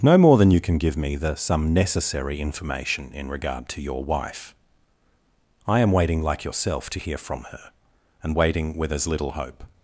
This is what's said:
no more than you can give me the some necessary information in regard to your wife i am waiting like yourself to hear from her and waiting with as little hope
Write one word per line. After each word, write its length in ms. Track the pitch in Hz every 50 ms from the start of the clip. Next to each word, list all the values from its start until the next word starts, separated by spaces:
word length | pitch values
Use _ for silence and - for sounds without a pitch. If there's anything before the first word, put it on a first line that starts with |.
| -
no 140 | 143 175
more 200 | 185 180 160 139
than 140 | 107 101 98
you 100 | 90 85
can 180 | - - 85 78
give 180 | 82 80 69
me 200 | 73 76 71 71
the 180 | 71 76 78 73
some 400 | - - - 85 78 78 78 82
necessary 640 | 90 - - - 95 - - - 73 67 69 73 73
information 680 | 73 73 73 - - 71 67 65 65 - - - 69 64
in 160 | 64 71 69 67
regard 400 | 71 69 71 73 65 64 62 -
to 120 | - 82
your 200 | 71 71 65 65
wife 520 | 67 71 78 73 - - - - - - _ _ _ _ _ _ _ _ _ _ _ _ _ _ _ _ _ _ _ _ _ _ _
i 140 | - 104 120
am 120 | 120 104
waiting 300 | 95 92 85 80 82 80
like 220 | 78 78 73 - -
yourself 440 | - - - - 104 80 65 - -
to 80 | - -
hear 200 | - 90 73 67
from 260 | - - 69 62 58 -
her 200 | - - - - _ _ _ _ _ _ _ _ _ _
and 120 | - 80 78
waiting 420 | 82 82 82 78 82 78 78 80
with 160 | 80 80 76
as 140 | 76 71 -
little 260 | 85 80 73 73 67
hope 320 | 69 78 67 64 - _ - - _ _